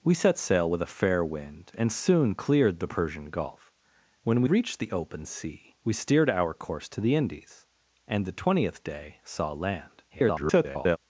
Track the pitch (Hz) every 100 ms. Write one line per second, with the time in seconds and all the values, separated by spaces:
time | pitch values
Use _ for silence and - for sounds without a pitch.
0 | 165 175 196 - - 92 85 85 85 -
1 | 98 90 82 76 73 76 92 - 113 -
2 | - 175 123 92 - 143 117 85 90 -
3 | 82 73 73 78 73 - _ _ _ _
4 | _ _ 117 120 127 208 240 - 110 92
5 | 80 78 82 - 80 76 - _ 113 107
6 | - 143 143 92 85 - - 78 - -
7 | 110 151 139 - - - _ _ _ _
8 | - 104 92 - 175 190 101 - - 73
9 | 76 - - - 78 73 92 92 - _
10 | _ - 117 78 76 180 151 71 90 85